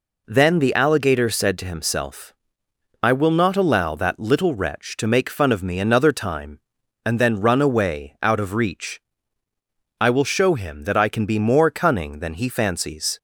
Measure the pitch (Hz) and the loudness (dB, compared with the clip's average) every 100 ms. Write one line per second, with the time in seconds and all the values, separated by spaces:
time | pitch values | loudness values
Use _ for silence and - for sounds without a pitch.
0 | _ _ - 107 151 175 131 - 143 156 | _ _ -2 2 4 4 2 2 2 2
1 | 135 127 117 - 104 92 92 82 - 80 | 2 2 2 0 -2 -2 -8 -6 -4 -4
2 | 69 - - _ _ _ _ _ _ _ | -6 -12 -20 _ _ _ _ _ _ _
3 | 113 131 160 160 180 190 180 107 82 78 | 0 2 2 4 2 2 2 2 0 -2
4 | 92 - 107 151 185 113 82 78 - - | -4 -4 0 2 0 -2 -4 -6 -14 -6
5 | 113 120 131 - 139 107 92 90 104 120 | 0 0 0 -2 0 0 -2 -2 2 4
6 | 151 - 104 76 73 73 _ _ _ _ | 4 0 -8 -8 -10 -18 _ _ _ _
7 | 110 113 120 107 110 127 143 117 95 73 | -4 0 0 2 2 4 2 2 0 -4
8 | 69 _ 110 107 98 104 113 82 - - | -12 _ -2 0 -2 -2 -2 -4 -14 -14
9 | _ _ _ _ _ _ _ _ _ _ | _ _ _ _ _ _ _ _ _ _
10 | 117 127 135 - 190 143 90 73 78 101 | 0 2 -2 0 0 0 -6 -8 -2 0
11 | 107 - 104 107 107 135 160 - 175 110 | 0 -2 -2 0 2 2 2 2 0 0
12 | 73 76 82 82 123 - 104 85 76 76 | -4 -8 -8 -6 -6 -2 -2 -2 -8 -6
13 | - - | -8 -6